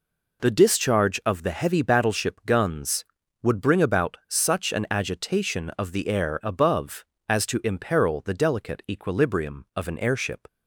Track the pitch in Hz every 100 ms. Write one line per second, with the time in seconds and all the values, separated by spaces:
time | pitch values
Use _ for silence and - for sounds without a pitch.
0 | _ _ _ _ 123 113 214 - - 110
1 | 101 - - 92 87 85 170 175 117 120
2 | 113 101 98 - - 117 98 78 71 -
3 | - _ _ _ 113 110 131 180 147 98
4 | 85 - _ - - 180 - 104 107 104
5 | 95 90 - 196 196 92 82 - 95 95
6 | - 104 82 76 107 92 156 113 78 -
7 | _ _ - 107 - 117 110 92 - 160
8 | 95 76 - 92 156 117 - 78 - 98
9 | - 92 147 95 76 71 - - 90 80
10 | 113 131 - - - _